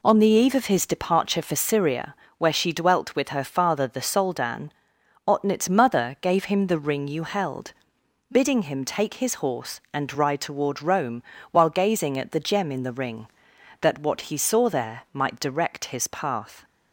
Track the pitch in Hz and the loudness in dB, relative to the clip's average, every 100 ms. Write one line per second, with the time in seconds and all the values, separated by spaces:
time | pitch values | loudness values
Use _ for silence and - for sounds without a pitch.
0 | - 220 214 220 254 269 - 185 - 175 | 6 6 8 6 6 2 2 0 2 -4
1 | - 165 - 170 - - - 220 170 123 | 2 0 2 -4 -2 -4 0 2 2 -2
2 | - - _ _ 160 151 175 156 170 180 | -8 -16 _ _ 0 2 -2 0 2 2
3 | - - 139 143 131 - 180 147 131 127 | 0 -6 -4 -4 -2 0 2 2 -2 -2
4 | - 202 185 165 120 117 147 _ _ _ | -2 0 0 -2 -4 -4 -12 _ _ _
5 | _ _ - 208 196 - - 196 254 147 | _ _ 0 0 0 -2 0 4 4 2
6 | 120 139 180 190 - 202 190 165 147 143 | -2 -4 -2 -2 0 0 2 0 0 -4
7 | 143 151 160 202 180 - - - _ _ | -4 -6 -4 -4 -4 -6 -14 -20 _ _
8 | _ _ _ 269 269 262 147 135 135 - | _ _ _ 2 2 0 -2 -4 -4 -2
9 | 214 - 254 - 143 123 - - _ 143 | -2 -2 -4 -2 -4 -4 -8 -14 _ -6
10 | 139 135 147 143 - 143 143 139 151 190 | -4 0 0 0 -6 -4 -4 -2 0 0
11 | 127 120 - - - 175 160 - 196 220 | 0 -8 -14 -20 0 4 4 4 2 2
12 | 151 135 - 160 - 202 165 131 127 123 | -2 -4 -4 -4 0 -2 0 -4 -6 -6
13 | 127 113 113 _ _ _ - - 156 139 | -8 -8 -16 _ _ _ -20 0 0 0
14 | 147 - - 151 - 220 240 143 113 117 | -2 -4 -6 -4 2 2 2 0 -4 -10
15 | - 139 135 - 143 139 170 - - 127 | -12 -4 -4 -2 -4 -2 -2 -4 -10 -6
16 | - - 151 117 95 - _ _ _ | -6 -6 -6 -6 -8 -20 _ _ _